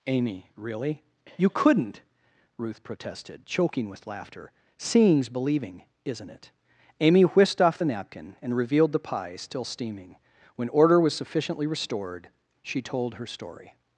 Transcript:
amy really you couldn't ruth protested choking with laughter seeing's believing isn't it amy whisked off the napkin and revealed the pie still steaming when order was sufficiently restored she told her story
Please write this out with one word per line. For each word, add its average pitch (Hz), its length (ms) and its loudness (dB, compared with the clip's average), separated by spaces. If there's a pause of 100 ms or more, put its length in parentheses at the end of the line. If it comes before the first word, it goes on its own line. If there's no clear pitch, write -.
amy 120 480 -2
really 113 460 -6 (360)
you 185 120 4
couldn't 151 520 2 (560)
ruth 113 260 -8
protested - 640 -14
choking 139 440 -2
with - 180 -16
laughter 92 440 -14 (260)
seeing's 165 520 4
believing 127 540 -6 (220)
isn't - 240 -10
it - 220 -20 (480)
amy 170 240 8
whisked 190 380 4
off 170 180 4
the 180 80 -4
napkin 98 580 -6
and 120 140 -4
revealed 143 360 2
the - 60 -2
pie 92 380 -8
still - 280 -10
steaming 98 520 -10 (400)
when 120 140 -4
order 165 280 6
was 160 160 4
sufficiently 151 520 -4
restored 98 600 -8 (340)
she - 200 -6
told 123 320 -6
her 113 120 -12
story - 480 -16 (220)